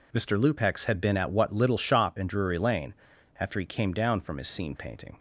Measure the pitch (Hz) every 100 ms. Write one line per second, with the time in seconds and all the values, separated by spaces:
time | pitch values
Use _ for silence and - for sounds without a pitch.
0 | _ 117 - 104 139 143 107 - - 92
1 | 104 98 80 98 110 104 123 113 - 123
2 | 98 - 92 101 95 85 113 98 67 -
3 | _ _ _ - 98 104 87 - 101 90
4 | 117 107 - 73 - - 80 67 - 57
5 | - -